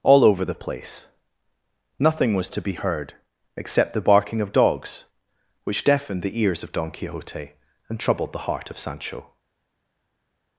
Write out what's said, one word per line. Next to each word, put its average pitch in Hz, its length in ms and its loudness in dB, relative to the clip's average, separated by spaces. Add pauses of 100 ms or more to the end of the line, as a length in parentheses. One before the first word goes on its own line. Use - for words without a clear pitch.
All 139 200 8
over 98 200 6
the 85 120 -4
place - 520 -4 (920)
nothing 143 340 2
was 95 160 0
to - 120 -6
be 95 120 -4
heard 82 400 -4 (420)
except - 380 0
the 110 80 0
barking 104 400 4
of 104 100 -4
dogs, 95 540 0 (580)
which - 200 -2
deafened 120 400 0
the 101 180 -4
ears 95 220 0
of - 100 -12
Don 82 180 -4
Quixote 82 640 -10 (380)
and 113 100 -6
troubled - 320 0
the - 140 -8
heart - 240 -6
of - 80 -12
Sancho. - 560 -10 (1200)